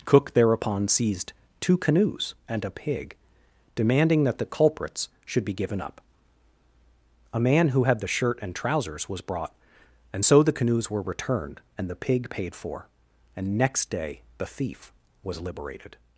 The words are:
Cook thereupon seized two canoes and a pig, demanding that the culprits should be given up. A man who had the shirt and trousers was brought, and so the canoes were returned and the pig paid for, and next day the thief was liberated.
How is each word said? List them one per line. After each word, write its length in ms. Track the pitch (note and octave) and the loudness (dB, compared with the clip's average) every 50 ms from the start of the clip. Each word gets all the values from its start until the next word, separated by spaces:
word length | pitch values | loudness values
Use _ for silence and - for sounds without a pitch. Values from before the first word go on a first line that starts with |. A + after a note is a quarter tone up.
| - | 4
Cook 280 | - - C#3 - - _ | 6 6 6 6 6 _
thereupon 540 | B2 A#2 A2+ A2+ A2 - A2+ G#2 G2 G2+ | 4 6 6 4 2 0 -2 0 0 0
seized 460 | G2 - - A#2+ G#2+ G2 F#2 - - - _ _ _ _ _ | 0 2 2 2 0 0 -4 -8 -12 -16 _ _ _ _ _
two 180 | - - F3+ | 2 2 2
canoes 580 | F3+ - - D3+ F3 G#3+ F3 - - - - - _ _ | 4 4 2 4 4 2 2 0 -4 -8 -10 -10 _ _
and 180 | - A2+ A2 G#2 | -8 -6 -6 -6
a 60 | G2 | -6
pig, 440 | - - - D3+ C3+ D#2+ C2+ C#2+ - _ _ _ _ _ _ _ _ _ _ _ _ | -10 -8 -6 -6 -6 -6 -8 -12 -16 _ _ _ _ _ _ _ _ _ _ _ _
demanding 480 | - A2 A2 B2+ C#3 D#3+ D#3+ E3 D#3 D3 | 0 2 4 4 4 4 4 4 4 4
that 140 | B2+ - | 2 0
the 80 | - F#2 | -2 -6
culprits 640 | - - - D#3+ D3+ D#3 - D#2+ D#2 _ - - - _ _ _ | -8 2 2 2 2 2 -2 -10 -8 _ -10 -10 -10 _ _ _
should 200 | - - B2 G2+ | -4 -4 -2 -2
be 80 | G2 G2 | -2 -4
given 280 | G2 G2 F2+ G#2 F#2+ | -6 -6 -6 -4 -6
up. 200 | F2+ C#2+ _ - _ _ _ _ _ _ _ _ _ _ _ _ _ _ _ _ _ _ _ _ _ _ _ _ _ _ - | -8 -8 _ -16 _ _ _ _ _ _ _ _ _ _ _ _ _ _ _ _ _ _ _ _ _ _ _ _ _ _ -2
A 60 | A#2 | 0
man 300 | A#2+ B2+ C#3 D#3+ E3+ C#3+ | 2 4 4 4 4 4
who 140 | B2 C3+ B2 | 2 2 4
had 160 | C3 B2 A2 | 4 2 0
the 80 | - | 0
shirt 320 | F#2+ - - B2+ A#2+ A#2 - | -6 -2 0 0 0 -2 -2
and 140 | G#2+ F#2 F2 | -8 -10 -8
trousers 520 | - - A#2+ D3 D#3 A#2 E2 D2+ D2+ - | -6 -4 -2 -2 -2 -4 -6 -8 -10 -8
was 140 | - G2 F2 | -8 -8 -8
brought, 340 | - - F#2 E2 D#2+ - _ _ _ _ _ _ - _ _ _ _ _ | -6 -6 -6 -6 -6 -8 _ _ _ _ _ _ -20 _ _ _ _ _
and 140 | - G2 | -6 -2
so 200 | G#2 - D3 D3 | 2 6 6 8
the 100 | D#3 D#3+ | 6 6
canoes 360 | D3+ - B2+ A#2 A#2 A#2 A2 - | 2 0 0 0 2 0 -2 -2
were 140 | G#2+ G#2 | -4 -4
returned 580 | F#2+ F#2+ F2 - - - C3 G#2 D2+ C#2+ C#2 - _ _ _ | -4 -4 -8 -6 -4 -2 -2 -2 -4 -8 -12 -16 _ _ _
and 120 | - F#2 F2 | -8 -8 -8
the 80 | F2+ | -8
pig 340 | _ - - B2+ B2+ B2 - | _ -2 0 0 0 -2 -6
paid 240 | - - F#2+ F2 - | -8 -8 -8 -8 -8
for, 340 | - - E2+ C#2+ - - _ _ _ _ _ _ _ _ _ _ | -10 -10 -10 -10 -10 -12 _ _ _ _ _ _ _ _ _ _
and 220 | - F#2+ F#2+ G2+ A2 | -8 -4 -2 2 2
next 320 | C3 C3+ - - - _ | 0 0 0 -4 -6 _
day 320 | - F2 D#2 D2+ C#2 - - - - - | -6 -6 -6 -8 -10 -12 -18 -20 -10 -10
the 80 | F#2 | -10
thief 460 | - - - C#3 A2 - - - - _ _ _ _ _ _ | -10 -6 -8 -8 -8 -8 -12 -20 -20 _ _ _ _ _ _
was 180 | - G2 E2+ - | -8 -8 -8 -6
liberated. 580 | F2 F2+ D#2+ D#2+ D2 C#2 C2+ C2 - - - _ _ _ _ | -8 -10 -10 -8 -10 -10 -12 -12 -18 -20 -20 _ _ _ _